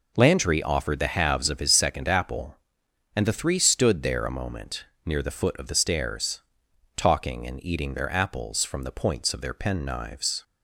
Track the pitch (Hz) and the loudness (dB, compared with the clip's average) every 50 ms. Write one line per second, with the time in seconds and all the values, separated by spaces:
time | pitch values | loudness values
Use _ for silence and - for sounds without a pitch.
0 | _ _ _ - 120 147 180 185 - 87 78 78 - - 73 67 - - 76 69 | _ _ _ 6 6 8 8 6 4 2 2 2 2 0 0 0 0 0 -2 -2
1 | 73 76 - 95 82 73 69 65 67 - 76 - 76 - - - - 71 - - | -2 -2 0 2 2 2 2 2 0 -2 -2 -2 2 4 4 4 4 2 -2 -4
2 | 67 82 90 92 87 - 58 60 60 69 - _ _ _ _ _ _ _ _ _ | -2 2 2 0 0 -2 -6 -8 -8 -10 -14 _ _ _ _ _ _ _ _ _
3 | _ _ _ 104 104 110 107 - - 165 180 185 - - - - 127 117 104 78 | _ _ _ 0 2 2 0 0 0 0 0 4 4 2 4 6 4 4 4 4
4 | - 65 64 60 57 60 64 65 64 60 58 55 52 - - - - _ _ _ | 0 -2 0 0 -2 -4 -4 -6 -6 -8 -8 -10 -10 -10 -12 -12 -12 _ _ _
5 | _ - 78 73 65 78 - - - 92 - - 69 67 82 - - - 87 78 | _ -2 -2 0 -2 -2 -2 0 0 0 0 -2 -8 -2 0 0 2 2 0 0
6 | 64 57 53 57 - - - - _ _ _ _ _ _ _ _ _ _ _ - | 0 -4 -4 -4 -6 -6 -6 -8 _ _ _ _ _ _ _ _ _ _ _ 2
7 | - 92 80 71 - 73 62 60 60 62 65 67 - 87 85 - 71 67 65 67 | 4 4 4 4 0 -6 -6 -6 -8 -10 -10 -8 -4 -4 -2 -2 -2 -4 -2 -4
8 | 69 - 80 92 95 95 - 62 57 55 55 - - - - 71 65 64 - - | -4 -2 0 -2 -2 -2 -2 -8 -8 -4 -2 -4 -2 -2 -4 -6 -6 -8 -6 -2
9 | - 104 76 62 - - - - - 64 58 _ - 107 95 87 69 67 64 60 | -2 -2 -2 0 -2 -4 -4 -2 -6 -8 -8 _ -2 -2 -2 -2 -2 -4 -6 -6
10 | 57 55 53 - - - - - - _ _ _ | -8 -10 -10 -6 -4 -4 -4 -6 -10 _ _ _